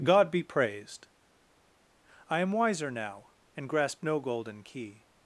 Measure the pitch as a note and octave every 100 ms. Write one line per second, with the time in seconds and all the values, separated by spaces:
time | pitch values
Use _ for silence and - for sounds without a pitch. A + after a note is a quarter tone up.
0 | C3 G3 F3+ F3 E3 D3 A#2 G#2 G#2 -
1 | - _ _ _ _ _ _ _ _ _
2 | _ - - D#3+ F#3 G#3+ A3+ F3 D3 A#2
3 | G#2+ G2+ - _ _ - C3+ D3+ C#3 -
4 | D#3 D#3 C3 A#2 A2+ G#2 G#2 C3+ A2 G#2
5 | _ _